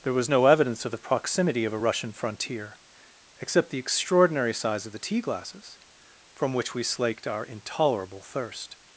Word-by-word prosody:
There 130 - -1
was 125 0 +1
no 130 -2 +6
evidence 140 -7 +5
of - - -4
the 115 - -5
proximity 130 - 0
of 110 - -4
a - - -2
Russian 115 +1 -1
frontier, 105 -1 -6 0.6
except - - +2
the 135 - -5
extraordinary 150 -4 +3
size 110 -1 -2
of 110 - -13
the - - -9
tea 215 - -2
glasses, 240 - -8 0.6
from 140 -3 -2
which 120 -2 -2
we 120 - -3
slaked 115 -1 -1
our 105 +1 -4
intolerable 105 -4 -2
thirst. - - -8
120 Hz, 175 wpm, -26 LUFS, 110-135 Hz, 0.6 s, no